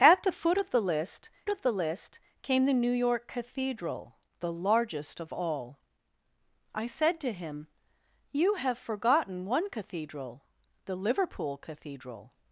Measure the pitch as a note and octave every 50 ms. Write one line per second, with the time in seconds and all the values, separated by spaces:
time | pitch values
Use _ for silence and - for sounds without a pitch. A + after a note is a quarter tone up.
0 | A#3+ D4+ F4+ - - F#4+ - - - E4 F4+ G4 F#4 _ - A#3+ G3+ F#3 D#3+ D3+
1 | E3 - - - - - _ _ _ - G#4 - - C4 G#3+ G3 E3+ D#3 E3+ -
2 | - - - - _ _ _ _ - - C4 C4 C4 C#4 C4+ B3 A#3+ A#3+ B3 B3
3 | B3 A#3+ A#3+ A#3 _ - - B3 B3 - - C4 C4 C4+ B3+ G#3 F3+ D#3+ B2+ A2
4 | D#2+ A#2 - _ _ _ _ _ - E3+ E3+ E3+ F3+ G3 A3 A#3 A#3+ G3+ F3 D3
5 | D3+ - - - E3 D#3 B2 D3 F3+ E3 D#3 C#3 B2 B2 C#3+ _ _ _ _ _
6 | _ _ _ _ _ _ _ _ _ _ _ _ _ _ - A3 A3+ A#3 - -
7 | D#4 D#4+ E4+ D#4+ - B3+ G3+ F3 F3+ D#3 D3 D3 D3+ _ _ _ _ _ _ _
8 | _ _ _ _ _ _ - C#4 E4 G4 G#4+ E4+ B3+ C4+ A#3+ - - - A3 G3+
9 | - A#3 C4+ E4 C4+ F#3+ F#3 F3+ F#3 F#3+ A#3 D#4 G4 G4+ - A#3 - _ - E3
10 | D#3 D3+ - C#3+ C3 B2 A#2+ C#3 _ _ _ _ _ _ _ _ _ - F#3 F#3
11 | F#3+ G#3 C4 G4+ F#4 - - - E3+ C#3+ C#3 C#3+ - - D3+ - - D3 C#3 C3
12 | - C3 A#2 G#2 G2+ B2+ _ _ _ _